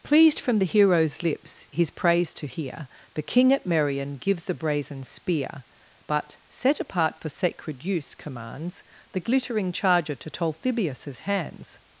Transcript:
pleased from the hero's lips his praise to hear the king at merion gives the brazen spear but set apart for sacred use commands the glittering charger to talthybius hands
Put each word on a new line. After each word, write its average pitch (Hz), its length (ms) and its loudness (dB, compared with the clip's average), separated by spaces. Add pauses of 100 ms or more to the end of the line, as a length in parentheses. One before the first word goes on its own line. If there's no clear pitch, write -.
pleased 311 360 6
from 220 200 2
the 196 60 4
hero's 175 560 4
lips - 500 -4
his 151 200 2
praise 175 420 2
to - 140 -6
hear 139 400 -8 (260)
the 156 80 -2
king 254 320 4
at - 120 0
merion 143 520 0
gives 180 280 -2
the 135 80 -2
brazen 143 500 -4
spear - 640 -6 (420)
but - 300 -2 (120)
set - 300 0
apart - 420 -2
for 156 80 -6
sacred 147 560 -4
use 175 300 -4
commands 127 680 -10 (280)
the 202 80 -4
glittering 220 520 0
charger 175 440 2
to - 140 -12
talthybius 165 920 -4
hands - 600 -6 (220)